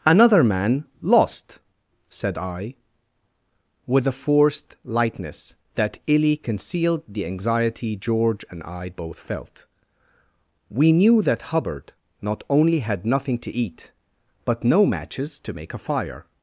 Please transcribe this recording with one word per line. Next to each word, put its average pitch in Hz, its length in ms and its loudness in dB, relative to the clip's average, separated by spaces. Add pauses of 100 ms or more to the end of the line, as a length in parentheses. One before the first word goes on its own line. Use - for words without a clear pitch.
"Another 196 380 6
man 107 420 2 (160)
lost," - 580 0 (500)
said 95 280 -6
I, 92 360 -8 (1120)
with 127 220 2
a 135 40 0
forced 147 720 0
lightness 113 720 -4 (220)
that 107 320 -2
illy 151 300 2
concealed 165 720 -2
the 98 180 -6
anxiety 113 720 -2
George 113 540 0
and 82 140 -12
I 90 260 -8
both 82 300 -8
felt; - 480 -10 (1000)
we 151 240 4
knew 214 300 6
that 135 280 -2
Hubbard 98 420 -4 (280)
not 104 280 -4
only 156 300 2
had 104 260 -4
nothing 123 340 0
to 107 120 -8
eat, 107 400 -6 (540)
but - 180 -2
no 175 240 4
matches 117 540 -6
to 101 120 -10
make 78 220 -10
a 107 40 -8
fire. 92 480 -6 (160)